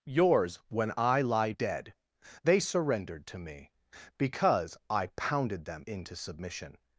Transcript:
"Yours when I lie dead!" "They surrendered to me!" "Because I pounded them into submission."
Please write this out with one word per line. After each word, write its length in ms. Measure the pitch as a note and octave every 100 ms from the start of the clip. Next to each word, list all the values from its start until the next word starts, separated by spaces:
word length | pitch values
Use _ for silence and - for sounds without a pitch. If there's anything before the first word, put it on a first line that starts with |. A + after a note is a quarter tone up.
"Yours 580 | - C3+ F3+ C3 F2+ - _
when 220 | G#2+ A2 -
I 240 | A#2+ C3
lie 300 | B2+ A2 A2
dead!" 440 | G#2+ A2 E2+ - _ _ _ - -
"They 160 | D#3+ F#3+
surrendered 680 | - F3+ D3+ A2+ F2+ D#2+ -
to 100 | F#2+
me!" 340 | E2 C#2+ C#2+ _ _ - - _
"Because 580 | C3+ - F#3+ G#2+ E2 - _
I 160 | G#2 F#2 -
pounded 480 | - C#3+ B2 F#2+
them 220 | D#2 D#2+ -
into 300 | G2 F2 F2
submission." 640 | - D#2+ F2+ - D#2 C#2 _